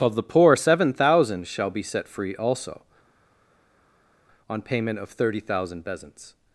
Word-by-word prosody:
Of 120 Hz, -4 st, +1 dB
the 115 Hz, -, -2 dB
poor, 170 Hz, +1 st, +7 dB
seven 160 Hz, -4 st, +3 dB
thousand 140 Hz, -, +3 dB
shall 90 Hz, -, -4 dB
be -, -, -7 dB
set -, -, -6 dB
free 95 Hz, -1 st, -8 dB
also, 120 Hz, +5 st, -5 dB, 1.6 s
on 110 Hz, -1 st, -7 dB
payment 115 Hz, -2 st, -4 dB
of 100 Hz, -, -12 dB
thirty 110 Hz, -1 st, -2 dB
thousand 90 Hz, -4 st, -6 dB
bezants. -, -, -13 dB
110 Hz, 145 wpm, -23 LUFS, 100-130 Hz, 1.6 s, poor